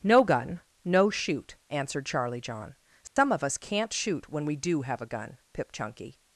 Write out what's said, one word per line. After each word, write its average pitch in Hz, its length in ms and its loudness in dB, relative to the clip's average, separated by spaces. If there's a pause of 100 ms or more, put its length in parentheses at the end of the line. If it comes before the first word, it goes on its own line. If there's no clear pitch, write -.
"No 233 200 8
gun, 165 380 0 (220)
no 185 260 6
shoot," - 480 -4 (120)
answered 139 380 -4
Charlie 123 340 -2
John. 117 340 -10 (280)
"Some 277 280 2
of 170 120 0
us 139 140 -2
can't 208 360 -4
shoot - 360 -4
when 147 160 -4
we 151 100 -2
do 156 260 -2
have 127 200 -6
a 120 40 -8
gun," 113 320 -10 (160)
pip - 180 -8
Chunky. - 500 -10 (140)